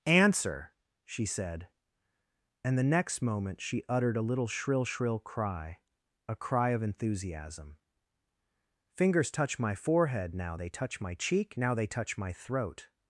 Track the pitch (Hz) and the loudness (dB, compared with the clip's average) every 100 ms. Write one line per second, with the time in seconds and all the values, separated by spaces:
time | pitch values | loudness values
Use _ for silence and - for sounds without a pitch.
0 | - 175 202 190 95 71 80 _ _ _ | 6 8 8 6 -2 -6 -10 _ _ _
1 | - - 107 - 90 82 87 _ _ _ | -12 -4 -2 -2 -4 -6 -10 _ _ _
2 | _ _ _ _ _ _ 127 127 135 165 | _ _ _ _ _ _ 0 2 4 4
3 | 180 - 120 107 98 92 - 120 - 123 | 2 -2 -2 0 -4 -6 -4 -4 0 2
4 | 123 113 113 127 117 - - 135 123 - | 2 2 0 0 -2 -2 0 0 0 0
5 | 120 110 - - 104 87 80 82 _ _ | 0 0 -4 -4 -2 -2 -8 -12 _ _
6 | _ _ - 110 - 127 123 120 110 101 | _ _ -8 -8 0 2 2 2 0 -2
7 | 113 101 92 78 78 80 73 76 _ _ | -2 -2 -4 -8 -10 -12 -16 -20 _ _
8 | _ _ _ _ _ _ _ _ _ - | _ _ _ _ _ _ _ _ _ 2
9 | 185 175 131 - 143 - 113 98 - 165 | 4 4 2 0 -2 0 -2 0 2 4
10 | 156 123 90 90 87 85 87 - 131 - | 4 0 -4 -4 -4 -4 -8 -6 -6 -4
11 | 95 87 - 185 214 - 123 117 107 - | -6 -6 0 0 0 -2 0 0 0 -2
12 | 107 - 92 90 - 131 101 - - _ | -6 -4 -6 -6 -4 -4 -4 -8 -20 _